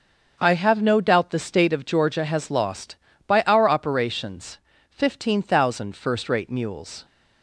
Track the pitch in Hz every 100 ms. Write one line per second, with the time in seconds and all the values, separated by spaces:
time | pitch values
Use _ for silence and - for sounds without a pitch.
0 | _ _ _ _ 180 175 202 220 214 214
1 | 202 180 175 165 - 185 170 156 - 165
2 | 151 160 151 160 - 139 101 95 - -
3 | _ _ - 208 - 220 220 147 156 135
4 | 120 - 104 92 - - _ _ _ -
5 | 277 - 226 208 - 165 127 - 101 -
6 | 135 120 - 117 101 123 113 85 - -
7 | - _ _ _